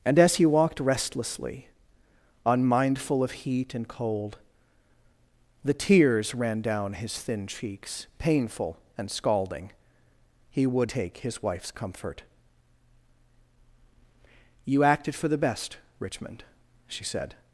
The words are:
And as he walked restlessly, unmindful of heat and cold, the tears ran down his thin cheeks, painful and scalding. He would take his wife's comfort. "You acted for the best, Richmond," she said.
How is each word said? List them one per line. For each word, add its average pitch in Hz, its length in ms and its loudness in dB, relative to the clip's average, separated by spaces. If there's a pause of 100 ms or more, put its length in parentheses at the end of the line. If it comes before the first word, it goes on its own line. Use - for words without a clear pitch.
And 139 120 6
as 170 180 8
he 175 100 6
walked 156 340 4
restlessly, 131 880 -4 (800)
unmindful 131 760 2
of 127 80 -2
heat 127 440 -6
and 117 120 -6
cold, 104 500 -6 (1300)
the 139 100 0
tears 139 600 6
ran 117 280 -2
down 104 320 -2
his 110 260 -8
thin 107 260 -4
cheeks, - 640 -10 (100)
painful 120 600 -2 (180)
and 101 140 -8
scalding. 95 600 -2 (800)
He 135 140 0
would 123 260 0
take 98 280 -6
his - 240 -8
wife's 92 300 -6
comfort. - 520 -10 (2500)
"You 139 180 4
acted 147 300 4
for - 140 -4
the 151 100 0
best, 139 400 -4 (220)
Richmond," - 440 -10 (440)
she - 160 -12
said. - 320 -8 (180)